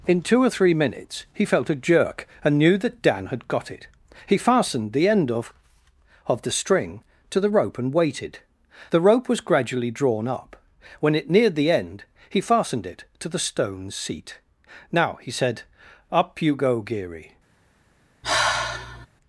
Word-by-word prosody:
In 180 -1 +3
two 230 +9 +4
or 255 - +5
three 185 -5 +3
minutes 150 -4 -3
he 210 - -1
felt 180 - 0
a 165 - +1
jerk, 155 +6 +1 0.2
and 150 -1 +3
knew 165 +5 +6
that 240 +2 -5
Dan 95 -1 +2
had - - -9
got - - -4
it. - - -16 0.4
He 195 - +3
fastened 180 - +1
the 160 +7 +3
end 200 - +3
of 115 -1 -5 0.7
of - - -1
the - - -5
string - - 0 0.3
to - - 0
the 205 +1 +1
rope 205 -9 +1
and 130 +2 -4
waited. 165 -5 -1 0.5
The 170 - +4
rope 230 +7 +5
was 235 -2 +1
gradually 125 -1 0
drawn 115 -1 -1
up; 125 - -9 0.4
when 150 0 +3
it 155 - -4
neared 210 0 +4
the 145 +2 +2
end 100 - -1 0.2
he 195 - 0
fastened 185 - 0
it 85 - -14 0.2
to - - -8
the - - -3
stone 95 0 -4
seat. - - -9 0.5
"Now," - - +1
he - - -12
said, - - -2 0.5
"up 175 +1 0
you 150 -3 +2
go, 130 -4 0
Geary." 90 -7 -10
155 Hz, 170 wpm, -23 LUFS, 120-195 Hz, 0.7 s, knew